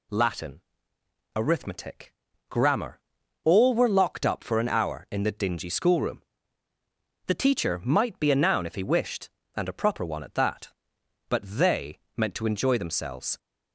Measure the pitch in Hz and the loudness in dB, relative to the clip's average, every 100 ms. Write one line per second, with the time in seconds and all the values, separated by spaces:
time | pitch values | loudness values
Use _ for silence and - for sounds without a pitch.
0 | _ 104 120 - 76 73 _ _ _ _ | _ 0 0 0 -10 -12 _ _ _ _
1 | _ _ _ 110 117 165 - - - - | _ _ _ -4 0 -2 -4 -10 -12 -14
2 | - _ _ _ _ 117 139 127 69 - | -20 _ _ _ _ 2 2 2 -4 -10
3 | _ _ _ _ 160 190 254 233 247 196 | _ _ _ _ 4 6 6 4 4 4
4 | 180 - 120 87 - 110 117 113 95 69 | 2 0 -2 -2 0 0 2 0 0 -4
5 | - 101 104 104 95 87 87 - 175 170 | -6 -2 -2 0 -2 -2 -6 0 2 2
6 | 95 - _ _ _ _ _ _ _ _ | 0 -6 _ _ _ _ _ _ _ _
7 | _ _ - 180 269 269 104 90 107 175 | _ _ -4 0 0 0 -2 -2 2 2
8 | 240 - 151 139 175 139 85 - 98 165 | 0 0 2 4 2 0 -2 -6 0 -2
9 | - - - _ _ - 92 - 214 - | -2 -10 -14 _ _ -6 -6 -2 -2 -2
10 | 85 78 69 - 123 - - _ _ _ | -4 -4 -4 -2 -2 -2 -20 _ _ _
11 | _ _ _ 120 95 107 180 101 71 - | _ _ _ -4 -4 0 2 2 -4 -14
12 | _ - 110 - 110 107 131 120 90 - | _ -4 -2 0 -2 0 0 0 -2 -4
13 | 69 64 - - _ _ _ | -6 -6 -8 -10 _ _ _